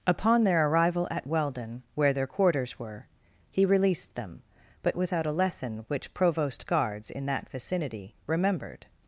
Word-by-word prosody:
Upon 225 Hz, +7 st, +4 dB
their 170 Hz, -7 st, +4 dB
arrival 170 Hz, +3 st, +2 dB
at -, -, -4 dB
Weldon, 130 Hz, -6 st, -3 dB
where 145 Hz, -2 st, +3 dB
their 135 Hz, -1 st, -2 dB
quarters 145 Hz, -6 st, +1 dB
were, 110 Hz, -3 st, -10 dB, 0.4 s
he 195 Hz, -, +3 dB
released 195 Hz, -2 st, +3 dB
them, 105 Hz, -9 st, -9 dB, 0.4 s
but -, -, 0 dB
without 175 Hz, -2 st, -1 dB
a 150 Hz, -, 0 dB
lesson 130 Hz, -11 st, -1 dB
which 145 Hz, -, -4 dB
provost 160 Hz, -7 st, 0 dB
guards 110 Hz, -, 0 dB
in 135 Hz, 0 st, -6 dB
that 140 Hz, -1 st, -3 dB
vicinity 125 Hz, -, -3 dB
remembered. 175 Hz, +4 st, -1 dB
155 Hz, 150 wpm, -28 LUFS, 125-180 Hz, 0.4 s, Upon